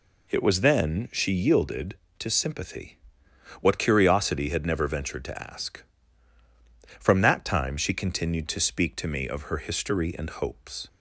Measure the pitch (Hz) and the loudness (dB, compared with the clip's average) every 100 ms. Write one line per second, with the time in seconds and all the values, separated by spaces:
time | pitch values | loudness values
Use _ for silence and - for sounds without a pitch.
0 | _ _ _ - - 95 127 139 78 82 | _ _ _ 0 2 4 4 4 2 0
1 | 123 - - 95 110 156 69 58 87 - | -4 -4 -2 0 4 4 2 -4 -8 -10
2 | _ _ 117 - 160 - - - - _ | _ _ -4 -2 -2 -6 -10 -12 -14 _
3 | - _ _ _ - - 95 - - 107 | -20 _ _ _ -20 2 2 4 4 6
4 | 92 98 - 71 73 82 80 78 73 73 | 8 6 2 -2 -2 -2 -2 0 0 -2
5 | 71 - - - - - - - _ _ | -6 -10 -10 -12 -12 -12 -12 -12 _ _
6 | _ _ _ _ _ _ _ _ - - | _ _ _ _ _ _ _ _ -20 0
7 | - 95 110 - - 85 67 73 - 95 | 4 6 4 2 0 -2 0 -4 -4 -2
8 | 95 - 82 82 76 80 - - 87 - | -4 -2 -2 -2 -4 -4 -4 0 -2 -2
9 | 80 73 65 73 - 82 - - - 98 | -6 -4 -6 -8 -6 -8 -6 -6 -2 -2
10 | 85 - 80 - 64 - - - - _ | -2 -4 -8 -4 -6 -6 -16 -14 -14 _